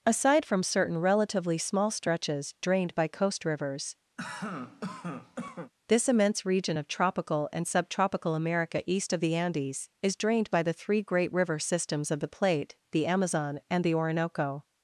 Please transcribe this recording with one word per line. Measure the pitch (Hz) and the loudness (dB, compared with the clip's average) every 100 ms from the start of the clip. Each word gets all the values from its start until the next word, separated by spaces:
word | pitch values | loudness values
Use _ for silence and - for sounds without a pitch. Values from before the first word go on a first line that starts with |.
Aside | - 226 269 302 | 2 2 4 4
from | - 190 | 4 0
certain | 180 202 170 170 | 2 0 0 2
relatively | 180 208 214 196 175 165 | 4 4 2 0 0 -2
small | - 190 214 | 0 0 0
stretches | - - 165 - 147 139 - | 0 -2 -2 -2 -4 -6 -6
drained | 180 190 175 | 0 0 0
by | - 160 | -2 -2
coast | - 196 - | 0 -2 0
rivers, | 165 151 143 139 - - _ - 185 - 208 160 123 - 208 - 175 127 - - 113 - 165 _ - | -4 -2 -4 -6 -10 -12 _ -14 -12 -8 -8 -8 -10 -10 -10 -8 -10 -10 -12 -12 -10 -12 -14 _ 0
this | 226 - | 2 4
immense | 233 202 208 190 | 4 4 2 0
region | 190 180 160 | 0 0 -4
of | 147 | -4
tropical | - 185 190 - 151 147 | 0 0 0 -2 -2 -2
and | 165 170 | -4 0
subtropical | 180 175 - 196 190 175 | 0 0 0 0 0 -2
America | 160 165 170 165 160 - | -2 0 0 0 -4 -2
east | 190 - | -2 -2
of | 175 | 0
the | 160 | 0
Andes | 165 175 156 135 135 - _ | 0 0 -2 -4 -6 -12 _
is | 196 | -2
drained | - 214 226 214 | 0 0 2 2
by | 175 | 2
the | 165 | 2
three | 165 - 214 | -2 0 0
great | 202 180 180 | 2 2 2
river | 180 175 156 | 2 0 0
systems | - 175 - 151 147 | 0 -2 0 -2 0
of | 147 | -2
the | 156 | -4
Plate, | - 196 156 - - _ | 0 2 2 -2 -12 _
the | 160 151 | 0 2
Amazon, | 185 180 160 143 147 _ | 2 2 0 -2 -6 _
and | 180 | 0
the | 170 | 2
Orinoco. | 160 160 160 165 - 143 143 _ _ | 2 2 0 -2 -2 -2 -4 _ _